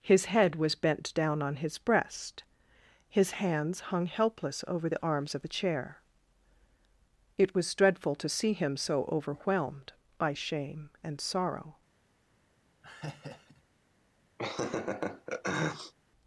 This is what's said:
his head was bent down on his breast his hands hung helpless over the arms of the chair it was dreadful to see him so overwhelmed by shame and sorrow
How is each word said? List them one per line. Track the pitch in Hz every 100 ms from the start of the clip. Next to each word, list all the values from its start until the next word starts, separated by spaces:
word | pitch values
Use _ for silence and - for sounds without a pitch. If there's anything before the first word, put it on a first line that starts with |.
his | - 190
head | - 214 185
was | 156 156
bent | - 160 147 -
down | - 156 151
on | 143 139
his | 156 -
breast | - 208 - - - - - _ _ - - _ _
his | 202 190
hands | - 196 156 151 185
hung | - 180
helpless | 170 - 220 - 147 - -
over | 175 165
the | -
arms | 165 147 143
of | -
the | 156
chair | - 185 151 - 147 _ _ _ _ _ _ _ _ _ _ _ _ _ -
it | 185
was | 185 165
dreadful | - 196 180 160 143
to | 156
see | - 220
him | 202 147 139
so | - 147 -
overwhelmed | 156 143 143 - 190 139 143 - - _ _
by | 160
shame | 143 - 156 139 151 147 _
and | 160 143
sorrow | - 185 180 - 156 - _ _ _ _ _ _ _ _ _ _ - - 151 - - - _ - _ _ _ _ _ _ _ _ - - 117 117 - - - - - - - 147 156 - - _ _ _